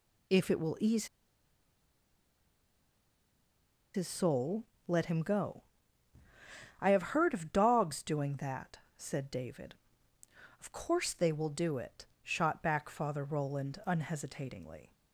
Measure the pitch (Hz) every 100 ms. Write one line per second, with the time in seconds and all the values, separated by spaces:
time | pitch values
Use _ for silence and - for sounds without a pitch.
0 | _ _ _ 190 - 190 160 - 214 226
1 | - _ _ _ _ _ _ _ _ _
2 | _ _ _ _ _ _ _ _ _ _
3 | _ _ _ _ _ _ _ _ _ 202
4 | 170 - 180 135 135 220 - _ - 170
5 | 160 165 156 208 127 - _ _ _ _
6 | _ - - - - - - - 190 196
7 | 175 294 339 196 160 196 220 240 175 -
8 | - 151 143 139 135 131 - - _ _
9 | - 151 139 127 123 - - - _ _
10 | _ _ - - - - - - - 349
11 | - - 170 151 156 147 170 135 92 -
12 | - _ - - 160 - 165 151 - -
13 | 151 147 139 151 139 143 139 139 - 175
14 | 139 156 135 - 131 98 78 80 - _
15 | _